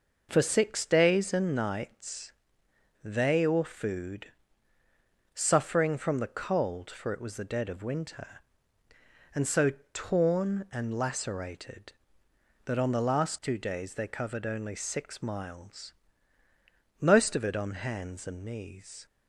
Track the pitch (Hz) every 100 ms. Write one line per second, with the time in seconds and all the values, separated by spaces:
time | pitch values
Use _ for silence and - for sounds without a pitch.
0 | _ _ _ 165 - - 214 - - 160
1 | 170 190 196 185 185 131 110 101 120 _
2 | - - - _ _ _ _ _ _ _
3 | 107 110 131 165 160 165 156 - 107 92
4 | 87 101 - _ _ _ _ _ _ _
5 | _ _ _ - - 160 - 170 160 147
6 | - 139 113 - - 190 107 87 90 -
7 | 120 104 117 104 101 117 107 90 107 147
8 | 156 - - - _ _ _ _ _ -
9 | _ - - 151 135 - 143 139 _ -
10 | - 180 165 175 196 196 196 123 117 113
11 | 127 - - 95 90 87 - - - _
12 | _ _ _ _ _ _ - 123 127 117
13 | 120 139 156 - - 113 104 90 95 -
14 | 107 - 117 117 110 110 107 98 - -
15 | - - 117 104 92 87 95 - - _
16 | _ _ _ _ _ _ _ _ _ _
17 | 151 214 - 143 107 101 101 95 120 107
18 | 90 90 - 90 104 117 92 95 - -
19 | - _